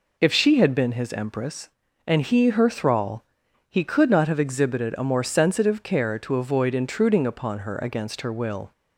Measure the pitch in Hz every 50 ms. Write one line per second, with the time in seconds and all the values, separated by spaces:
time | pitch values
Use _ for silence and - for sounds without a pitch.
0 | _ _ _ _ 165 151 - - - 294 311 269 185 143 127 139 127 123 120 120
1 | 123 113 - 104 107 107 - 110 117 147 - - - _ _ _ _ _ _ _
2 | _ - 165 156 135 - 240 240 247 247 214 220 226 233 - - - 143 120 110
3 | 101 104 107 110 _ _ _ _ _ _ _ _ _ _ _ 185 156 - - 285
4 | 311 254 214 160 156 156 160 147 147 139 127 131 143 127 123 123 120 113 - -
5 | 127 135 131 127 123 - - 170 156 180 185 - 208 214 214 214 _ - 196 147
6 | 120 110 110 110 - - 139 127 123 127 143 131 127 127 127 127 127 127 - -
7 | 220 233 214 185 135 120 - - - 113 104 101 98 107 101 - - 123 - 117
8 | 107 110 - - - 120 113 113 120 110 104 95 104 - _ _ _ _ _